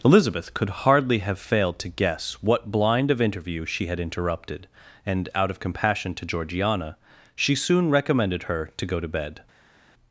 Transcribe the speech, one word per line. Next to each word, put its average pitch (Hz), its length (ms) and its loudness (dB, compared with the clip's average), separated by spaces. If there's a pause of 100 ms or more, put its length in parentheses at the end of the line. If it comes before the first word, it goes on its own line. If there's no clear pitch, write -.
Elizabeth 123 520 6
could 101 140 0
hardly 127 500 2
have 95 180 -2
failed 95 400 0
to - 100 -10
guess 87 540 -2
what 107 300 0
blind 117 400 2
of 123 100 0
interview 87 440 -2
she - 200 -4
had 85 140 -4
interrupted, 85 680 -4 (380)
and 92 300 -2
out 95 160 0
of 92 80 -10
compassion 95 560 -2
to - 100 -10
Georgiana 87 720 -4 (380)
she - 180 0
soon 175 360 2
recommended 127 540 2
her 80 340 -4
to - 80 -4
go 87 140 -2
to 82 80 -4
bed. 78 340 -6 (680)